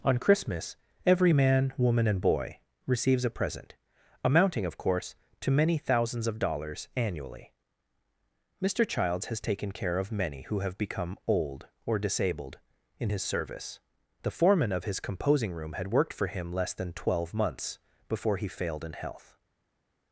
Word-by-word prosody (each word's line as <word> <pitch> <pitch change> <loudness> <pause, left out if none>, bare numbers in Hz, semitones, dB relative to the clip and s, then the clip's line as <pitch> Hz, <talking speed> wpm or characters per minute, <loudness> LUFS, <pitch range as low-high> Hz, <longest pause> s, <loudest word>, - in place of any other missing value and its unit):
On 130 -2 +4
Christmas 200 +10 +2 0.3
every 180 -1 +7
man, 135 -2 +5
woman, 120 -2 +4
and 100 -3 +1
boy - - +1 0.3
receives 130 0 +3
a - - +3
present, 115 - -5 0.5
amounting, 165 - +5
of 85 - -5
course, 90 -1 -1 0.3
to - - 0
many 155 +4 +4
thousands 120 -4 +1
of 110 -1 -2
dollars 75 -7 -3
annually. 85 - -4 1.1
Mister 200 +5 +3
Childs 90 - -1
has 115 -2 -4
taken 100 -2 -3
care 90 -2 -1
of 95 +3 -4
many 85 -11 -3
who 105 -2 0
have 95 -1 -4
become 95 -3 -4
old 70 -1 0 0.2
or 115 - +1
disabled 95 -8 -2 0.4
in 115 - -1
his 100 -2 -1
service. - - -4 0.4
The - - -2
foreman 170 - +4
of 90 - -2
his 100 -3 -2
composing 115 +1 +1
room 80 -2 -7
had 95 +5 -5
worked 150 +4 +4
for 100 - -2
him 90 -3 -6
less 90 0 -1
than 90 -2 -5
twelve 85 +1 -2
months 105 -10 -2 0.3
before - - 0
he - - -4
failed 80 -3 -5
in 80 - -7
health. - - -10
105 Hz, 160 wpm, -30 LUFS, 90-130 Hz, 1.1 s, every